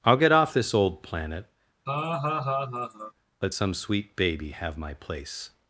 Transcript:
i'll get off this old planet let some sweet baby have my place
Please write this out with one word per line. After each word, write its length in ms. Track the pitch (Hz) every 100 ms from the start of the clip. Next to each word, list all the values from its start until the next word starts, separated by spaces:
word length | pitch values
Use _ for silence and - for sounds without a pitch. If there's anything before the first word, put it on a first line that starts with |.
i'll 140 | 117 131
get 140 | 160
off 220 | 156 156
this 200 | 131 113
old 300 | 110 95 80
planet 420 | - 85 80 80 - _ _ _ - 143 160 165 147 156 135 135 135 120 120 - - _ _ _
let 120 | 98
some 220 | - 98
sweet 420 | 90 - 101 101
baby 340 | - 90 78 76
have 280 | 73 85 78
my 160 | 78
place 580 | 73 - 78 - - - _